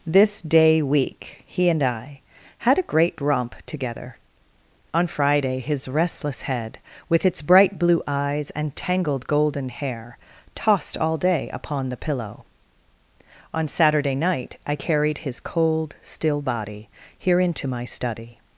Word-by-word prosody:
This 200 +5 +6
day 160 -1 +5
week 140 -2 -2
he 180 -1 0
and 160 -4 0
I 130 +3 -4 0.4
had 260 +8 +3
a - - 0
great 165 - +1
romp 130 -4 -1
together. 125 -4 -7 0.8
On 170 +1 +3
Friday 145 -5 0
his 140 +1 -1
restless 150 0 +1
head, 120 -4 -5 0.3
with 165 -1 +1
its 185 -5 +3
bright 190 +4 +6
blue 175 -1 +2
eyes 145 +1 -1
and 150 -1 -4
tangled 160 -8 0
golden 145 -3 0
hair, 120 -2 -8 0.4
tossed 210 -4 +2
all 160 0 -1
day 180 -4 -1
upon 135 -3 -5
the 125 - -6
pillow. 125 -9 -6 1.1
On 160 -1 -2
Saturday 150 -3 +4
night 160 -3 -2
I 145 - -2
carried 150 0 -1
his 135 -5 -2
cold, 160 -2 -2
still 150 -2 -1
body 110 -5 -6 0.3
here 180 -1 +1
into 170 -6 +2
my 125 -2 -4
study. 120 -1 -2
150 Hz, 140 wpm, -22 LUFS, 130-165 Hz, 1.1 s, This